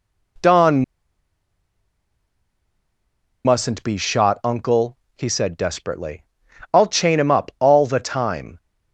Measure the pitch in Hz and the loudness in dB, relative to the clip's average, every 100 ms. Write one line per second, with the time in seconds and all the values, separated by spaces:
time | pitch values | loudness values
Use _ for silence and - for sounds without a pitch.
0 | _ _ _ - 175 180 165 139 131 _ | _ _ _ 0 4 4 4 2 -2 _
1 | _ _ _ _ _ _ _ _ _ _ | _ _ _ _ _ _ _ _ _ _
2 | _ _ _ _ _ _ _ _ _ _ | _ _ _ _ _ _ _ _ _ _
3 | _ _ _ _ 127 120 - 107 120 101 | _ _ _ _ 0 0 -2 -6 -6 -6
4 | - 120 101 104 120 120 123 117 120 _ | -4 0 0 0 -4 -4 0 0 -2 _
5 | _ _ 120 - 101 85 92 - - 76 | _ _ -6 -4 -4 -4 -6 -6 -12 -10
6 | 82 76 _ _ _ _ - 170 214 - | -10 -14 _ _ _ _ 0 2 2 0
7 | 175 156 143 131 - _ 135 147 135 127 | 0 0 2 0 -2 _ 4 4 2 -4
8 | - 131 117 82 60 87 _ _ _ | -4 -4 -4 -4 -10 -20 _ _ _